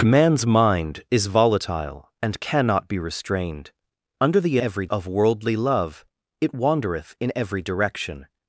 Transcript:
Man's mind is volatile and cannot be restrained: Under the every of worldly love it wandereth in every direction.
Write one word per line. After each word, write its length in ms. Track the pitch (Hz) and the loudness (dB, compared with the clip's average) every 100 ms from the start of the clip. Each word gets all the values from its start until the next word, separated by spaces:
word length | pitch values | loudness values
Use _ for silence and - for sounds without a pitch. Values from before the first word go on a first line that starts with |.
Man's 440 | 110 135 165 147 117 | 4 4 4 2 2
mind 560 | 113 113 90 80 73 _ | 4 4 2 -2 -10 _
is 160 | 123 98 | -2 2
volatile 800 | 104 113 101 - 82 73 69 - _ | 4 4 2 -2 -6 -6 -10 -20 _
and 160 | 110 - | -6 -4
cannot 480 | - 151 120 95 - | -2 0 2 0 0
be 100 | 95 | -4
restrained: 720 | 82 - - 98 87 76 71 _ _ _ _ _ | -4 -8 -4 -2 -2 -8 -14 _ _ _ _ _
Under 200 | 139 190 | 2 2
the 180 | 175 127 | 2 0
every 260 | 120 98 92 | 0 -4 -4
of 200 | 104 90 | -4 -2
worldly 500 | 95 110 110 110 110 | 2 2 2 -2 -2
love 500 | 123 123 85 76 _ _ _ _ | 0 -2 -2 -8 _ _ _ _
it 140 | 156 131 | -4 0
wandereth 600 | 135 156 107 82 - - | 0 0 -2 -6 -8 -8
in 120 | 123 127 | -6 -4
every 260 | 107 98 | -4 -4
direction. 640 | 87 92 104 - - 71 69 _ | -4 -2 -2 -4 -12 -12 -16 _